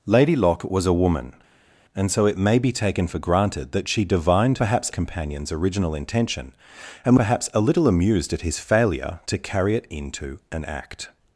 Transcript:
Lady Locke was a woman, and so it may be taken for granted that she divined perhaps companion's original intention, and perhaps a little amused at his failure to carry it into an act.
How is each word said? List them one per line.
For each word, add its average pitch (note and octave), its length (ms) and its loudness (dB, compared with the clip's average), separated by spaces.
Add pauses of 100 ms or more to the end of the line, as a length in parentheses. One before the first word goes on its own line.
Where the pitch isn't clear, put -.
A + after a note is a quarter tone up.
Lady C#3 280 4
Locke F2+ 280 2
was F#2 240 -2
a F#2 60 4
woman, E2 420 0 (600)
and G2 160 -2
so G#2+ 140 2
it G#2 100 2
may G#2 220 4
be B2+ 120 2
taken F#2+ 380 -2
for E2+ 100 -6
granted F2 540 0
that G2 160 -4
she A2 160 -2
divined F#2 540 2
perhaps A2+ 340 -2
companion's D2+ 640 -6
original F2 420 -2
intention, D2 560 -4 (540)
and B2 100 6
perhaps A#2+ 380 2
a G#2+ 60 2
little D3 300 2
amused F#2 440 2
at D#2 100 -6
his D#2+ 140 -4
failure E2 680 0
to - 120 -4
carry G2+ 360 -2
it A#2+ 160 -4
into C#2 480 -10 (140)
an D#2 120 -6
act. - 440 -12 (260)